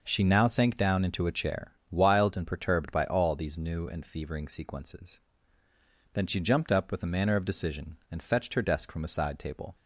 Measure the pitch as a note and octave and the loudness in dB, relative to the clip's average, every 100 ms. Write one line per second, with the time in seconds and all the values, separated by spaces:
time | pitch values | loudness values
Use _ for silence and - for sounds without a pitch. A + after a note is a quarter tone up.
0 | - - F#2+ G2+ A#2 - B2 - G2 F#2 | -2 2 6 6 6 4 2 2 2 2
1 | F#2 - E2+ - D#2+ - - _ _ E2 | 0 0 -2 -2 -4 -4 -10 _ _ 4
2 | F#2+ G2+ G#2 F#2+ E2+ F2 - F2 D2 D#2+ | 6 6 4 0 -6 -4 2 0 2 -2
3 | - F#2 E2+ D2 D#2 D#2+ E2 E2+ E2 E2+ | 0 2 2 0 -4 -6 -4 -4 -6 -8
4 | - D#2+ D#2 D#2 D2 - D#2 C#2 - - | -10 -10 -6 -8 -8 -10 -10 -10 -12 -16
5 | F#2 - _ _ _ _ _ _ _ _ | -18 -20 _ _ _ _ _ _ _ _
6 | _ - F#2 G2 F2 C#3 D#3+ F#2+ - F#2 | _ -4 -2 -2 2 2 4 0 0 -6
7 | F2 F2+ G2+ G#2 F#2+ - E2 D2 D#2 D#2 | -2 0 2 2 0 -2 -4 -4 -10 -14
8 | _ E2+ - A#2+ - - F#2 D#2+ - D#2+ | _ -10 -2 -2 0 -2 0 -2 -2 -6
9 | D#2 - D2 D2 D2 D2 - - | -4 -2 -4 -4 -10 -10 -12 -14